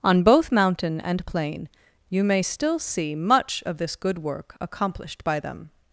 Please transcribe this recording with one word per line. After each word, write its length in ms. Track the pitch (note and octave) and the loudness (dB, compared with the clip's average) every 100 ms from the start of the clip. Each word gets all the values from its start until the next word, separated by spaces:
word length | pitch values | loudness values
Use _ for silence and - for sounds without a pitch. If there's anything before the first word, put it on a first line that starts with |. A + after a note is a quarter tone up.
On 200 | G3+ F3+ | 4 6
both 280 | F3+ D4 D#4 | 8 6 6
mountain 480 | A3+ F#3+ F3+ E3+ D#3+ | 2 2 2 -4 -4
and 260 | - F3+ - | -2 -4 -2
plain 420 | F3 D3 E3+ D3+ _ _ _ _ | -4 -4 -6 -12 _ _ _ _
you 160 | F#3 | 0
may 180 | G3+ G3 | 2 2
still 380 | F3+ - D4+ E4 | 0 -2 -2 -2
see 360 | - - D#3 | -4 -4 -4
much 480 | D#3 F3+ C4 - - - | -4 2 2 2 -8 -6
of 100 | D#3 | -6
this 200 | E3+ - | -6 -4
good 220 | F#3+ F3 | -4 -4
work 380 | D3+ C#3 - - | -6 -6 -10 -12
accomplished 640 | F3 - G3 - - - | -12 -4 -4 -4 -14 -6
by 160 | - D3+ | -4 -2
them. 300 | C#3 - D#3 _ _ | -4 -12 -16 _ _